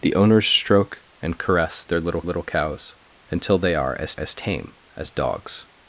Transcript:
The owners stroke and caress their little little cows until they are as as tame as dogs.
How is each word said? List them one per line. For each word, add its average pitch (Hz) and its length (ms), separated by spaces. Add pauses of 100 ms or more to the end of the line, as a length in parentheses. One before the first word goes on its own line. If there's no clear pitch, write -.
The - 140
owners 107 320
stroke - 560 (180)
and 85 160
caress 85 460
their 85 160
little 85 220
little 87 220
cows - 540 (340)
until 92 280
they 87 180
are 65 240
as - 180
as - 160
tame - 420 (200)
as - 140
dogs. - 560 (220)